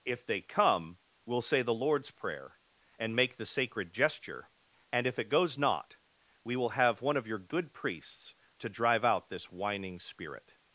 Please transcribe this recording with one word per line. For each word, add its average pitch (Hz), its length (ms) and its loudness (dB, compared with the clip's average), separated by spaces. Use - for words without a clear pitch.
If 123 200 -4
they 101 160 -2
come, 92 560 2
we'll 120 140 0
say 131 220 2
the 120 120 2
Lord's 139 360 0
Prayer, 71 480 -8
and 113 180 -2
make 127 200 2
the 110 100 -6
sacred 110 460 -4
gesture, 113 580 -2
and 123 140 0
if 127 120 0
it 107 120 -4
goes 151 280 2
not, 117 380 0
we 120 120 -4
will 123 140 0
have 123 320 4
one 143 140 0
of 117 120 -2
your 110 100 -2
good 143 360 -4
priests - 600 -8
to 113 120 -6
drive 117 340 2
out 107 240 2
this - 240 -10
whining 95 480 -4
spirit." - 560 -12